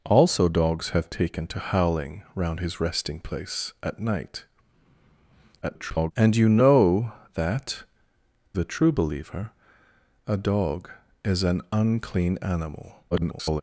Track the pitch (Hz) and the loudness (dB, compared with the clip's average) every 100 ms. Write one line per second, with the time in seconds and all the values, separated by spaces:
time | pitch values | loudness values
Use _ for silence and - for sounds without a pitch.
0 | - 107 180 - 90 82 80 80 - 87 | 6 6 6 4 2 4 2 0 -2 -2
1 | - - 85 - 82 78 - 95 87 80 | -2 -4 -4 -4 -8 -8 -2 0 2 0
2 | 71 90 - - 85 82 87 - 85 - | -4 -12 -12 -4 -4 -2 -6 -2 -4 -2
3 | - 78 - 67 90 - - _ - - | -6 -10 -8 -8 -8 -10 -10 _ -10 -6
4 | 113 95 - - - _ _ _ _ _ | -4 -4 -6 -16 -20 _ _ _ _ _
5 | _ _ _ _ _ _ - - - 80 | _ _ _ _ _ _ -10 -10 -6 -2
6 | 80 - 110 113 110 110 131 139 92 95 | -2 4 4 6 4 6 6 6 6 2
7 | 117 - _ - 82 123 - - - _ | -2 -10 _ -4 -2 -2 -6 -14 -16 _
8 | _ _ _ _ _ 92 82 - 160 135 | _ _ _ _ _ -6 -6 2 2 2
9 | 78 71 76 87 110 _ _ _ _ _ | -2 -4 -8 -10 -10 _ _ _ _ _
10 | _ _ - 101 104 101 85 80 - - | _ _ -6 -2 0 0 0 -4 -8 -20
11 | _ _ 107 92 92 90 - 107 110 113 | _ _ -2 0 2 0 -2 0 2 0
12 | - 95 87 92 98 85 80 - - - | -2 -2 0 -2 -2 -4 -4 -10 -18 -20
13 | _ 87 80 - - 76 | _ -2 -2 -4 -2 -2